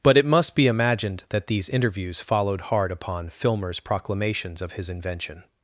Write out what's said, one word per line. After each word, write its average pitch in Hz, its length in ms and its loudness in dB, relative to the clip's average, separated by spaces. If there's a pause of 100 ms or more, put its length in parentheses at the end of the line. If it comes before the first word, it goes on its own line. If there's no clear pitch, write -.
But 135 140 8
it 143 80 6
must 156 300 4
be 139 120 6
imagined 113 600 0
that - 180 -4
these 101 220 -2
interviews 98 520 -2
followed 101 420 0
hard 98 300 -2
upon 87 380 -8
Filmer's 101 500 -2
proclamations 101 840 -4
of 87 120 -8
his 90 160 -6
invention. 87 540 -8 (200)